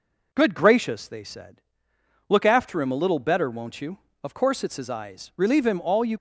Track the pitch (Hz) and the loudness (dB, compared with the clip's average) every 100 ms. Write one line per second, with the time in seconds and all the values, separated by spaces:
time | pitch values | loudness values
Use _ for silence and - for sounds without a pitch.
0 | _ _ _ - 294 139 180 233 - 110 | _ _ _ 2 2 6 6 6 2 -8
1 | - 110 101 110 92 87 _ _ _ _ | -10 -16 -16 -18 -20 _ _ _ _ _
2 | _ _ _ 202 214 247 - 170 131 131 | _ _ _ 4 6 4 2 -6 -4 -2
3 | 185 156 113 185 139 117 117 - 147 190 | 0 0 0 0 -2 -4 -12 -10 -12 -12
4 | _ _ 143 - 262 262 202 - 123 113 | _ _ -14 -2 -2 0 -6 -8 -8 -10
5 | 104 92 - - 202 302 233 185 165 208 | -10 -18 -18 -2 2 4 2 -2 0 0
6 | 240 220 | -2 -4